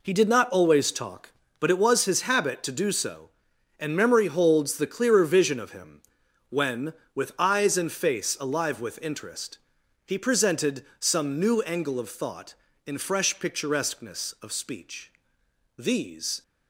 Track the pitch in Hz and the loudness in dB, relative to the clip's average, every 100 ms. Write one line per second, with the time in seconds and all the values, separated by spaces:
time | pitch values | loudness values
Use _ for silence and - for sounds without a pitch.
0 | - 190 214 240 247 185 170 147 - - | -2 2 4 4 4 4 6 6 4 -6
1 | 110 92 - _ _ _ 156 180 220 240 | -10 -10 -20 _ _ _ 0 4 4 4
2 | 196 175 - 254 147 117 - 131 202 - | 2 -2 0 0 0 -6 -8 -4 -2 -2
3 | 110 80 80 _ _ _ _ _ 151 165 | -6 -10 -20 _ _ _ _ _ -4 2
4 | 240 233 190 151 170 156 143 - 143 - | 4 4 4 4 4 4 2 -4 -4 0
5 | 240 208 156 185 165 131 101 98 80 73 | 4 6 6 4 4 -2 -6 -16 -20 -20
6 | _ _ _ _ _ 135 139 120 147 160 | _ _ _ _ _ -2 0 -2 -8 -10
7 | _ - 123 - 185 202 202 180 165 - | _ -6 -6 -2 0 2 2 0 -4 -2
8 | 170 117 - - 139 151 160 113 117 - | -2 -2 -4 -6 -4 -2 -2 -4 -8 -8
9 | 156 143 95 80 - - _ _ _ _ | -10 -8 -12 -14 -14 -16 _ _ _ _
10 | _ 190 233 233 214 156 147 135 - _ | _ -4 0 2 2 2 -2 -4 -16 _
11 | - 170 147 143 208 226 165 175 147 127 | -2 0 -2 0 0 0 0 -4 -4 -4
12 | 110 - 135 87 - - _ _ - 139 | -6 -8 -8 -8 -16 -20 _ _ -12 -10
13 | - 196 180 - 175 - 147 147 - - | -4 -2 -2 -2 -6 -6 -2 -2 -2 -8
14 | 110 85 - - 107 - - 107 - - | -12 -10 -10 -12 -10 -10 -8 -12 -12 -18
15 | - _ _ _ _ _ _ - 135 240 | -18 _ _ _ _ _ _ -8 -2 -2
16 | 107 80 - - _ _ | -4 -8 -8 -8 _ _